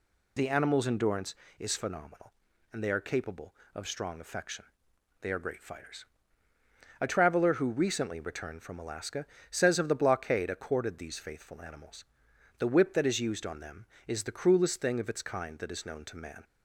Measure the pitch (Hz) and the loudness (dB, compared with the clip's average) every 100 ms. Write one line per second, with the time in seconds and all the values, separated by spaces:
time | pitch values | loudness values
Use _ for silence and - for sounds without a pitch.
0 | _ _ _ - 135 139 147 143 123 113 | _ _ _ -2 2 2 4 4 2 2
1 | 110 98 92 - - _ 107 - 107 85 | 2 0 -6 -14 -20 _ -6 -4 -4 -8
2 | 73 - - _ _ _ _ 113 107 98 | -14 -20 -20 _ _ _ _ -4 0 0
3 | - 131 113 85 76 _ - - 101 - | 0 -2 -2 -10 -14 _ -14 -10 -10 -6
4 | 92 82 - - - - - _ _ _ | -6 -6 -10 -10 -10 -14 -14 _ _ _
5 | _ _ 95 92 87 - - - - - | _ _ -4 -4 -4 -10 -16 -16 -16 -18
6 | - _ _ _ _ _ _ _ - - | -20 _ _ _ _ _ _ _ -20 -6
7 | 131 - 175 170 170 139 131 113 190 - | 0 6 6 6 4 4 0 2 0 0
8 | 113 82 80 - 85 80 - 87 82 78 | -4 -4 -8 -8 -10 -10 -12 -10 -10 -10
9 | - 143 151 - - - 180 170 156 143 | -8 -8 -10 -18 -10 4 4 4 2 4
10 | 139 131 - 113 87 90 - 131 117 82 | 6 4 4 0 2 -4 -2 0 0 -6
11 | 82 - - 76 - 82 82 76 73 - | -10 -10 -10 -14 -16 -16 -14 -16 -18 -20
12 | - _ _ _ _ _ 120 143 185 165 | -20 _ _ _ _ _ 4 4 4 4
13 | 139 117 117 107 92 76 76 76 - - | 2 2 0 -2 -6 -8 -12 -16 -20 -18
14 | - 113 - - 180 185 175 - 131 123 | -6 -4 -4 2 6 6 4 2 0 0
15 | 107 - - 95 82 78 85 87 85 78 | -2 -6 -6 -6 -6 -8 -8 -8 -8 -10
16 | 78 87 78 76 - _ | -12 -12 -12 -14 -20 _